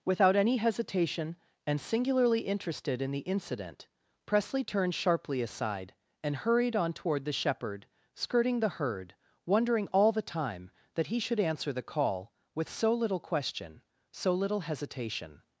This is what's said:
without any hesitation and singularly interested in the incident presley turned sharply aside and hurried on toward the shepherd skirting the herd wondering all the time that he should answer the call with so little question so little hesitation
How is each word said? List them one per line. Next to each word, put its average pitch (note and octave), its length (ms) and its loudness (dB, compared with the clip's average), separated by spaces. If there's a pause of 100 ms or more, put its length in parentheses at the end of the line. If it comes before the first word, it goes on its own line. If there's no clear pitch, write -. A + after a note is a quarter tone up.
without F#3 320 6
any A3 220 4
hesitation F3+ 760 0 (320)
and D3 120 2
singularly B3 640 2
interested D#3 600 -2
in C3+ 80 -2
the C#3 140 -4
incident G#2 640 -4 (380)
presley G#3 380 0
turned F#3 320 0
sharply D#3 480 0
aside G#2 500 -4 (300)
and D3 140 -2
hurried A#3 380 2
on E3+ 160 2
toward D3 340 -2
the D3 60 -2
shepherd A2+ 540 -2 (300)
skirting A#3+ 460 0
the G#3+ 140 0
herd G2+ 380 -4 (320)
wondering A3 440 2
all G#3 220 6
the G#3 120 -2
time G2+ 480 -4 (240)
that D#3+ 120 0
he A3+ 120 -2
should G#3+ 200 -2
answer D#3+ 320 0
the A#2+ 120 -4
call G2+ 480 -2 (240)
with D#3+ 140 -2
so A3+ 240 2
little A3 260 0
question G2+ 640 -6 (300)
so - 220 0
little G3 280 0
hesitation A#2+ 840 -6 (160)